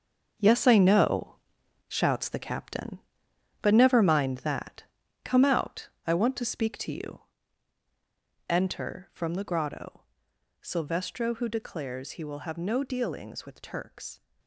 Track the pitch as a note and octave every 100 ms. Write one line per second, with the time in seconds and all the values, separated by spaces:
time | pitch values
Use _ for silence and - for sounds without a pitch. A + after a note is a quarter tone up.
0 | _ _ _ _ G3+ A#3+ C4 A3 F#3 G#3
1 | C#3+ F#2+ - _ _ _ _ _ _ -
2 | D#3+ B2+ - C3 - B2+ - - - F#3
3 | _ _ _ _ _ _ G#3 A3 B3+ B3
4 | F#3+ D#3 C3+ C3 D#3 C#3 - - _ _
5 | _ _ - B3+ C#4 - - - - _
6 | - E3+ A#3+ C4 A#3+ - A3+ - - -
7 | G1+ - _ _ _ _ _ _ _ _
8 | _ _ _ _ - E3+ F#3 - - -
9 | F#3 - E3 F3 G3+ E3+ D3+ - - -
10 | _ _ _ _ _ _ - E3+ D3+ E3+
11 | - - A#3 A3+ A#3 A3 - E3 C3+ B2+
12 | C#3 - D3+ D3 D3+ D#3+ F3+ A#3+ C4+ B3+
13 | G#3+ C#3 G#2 - - - - E3 - -
14 | - - _ _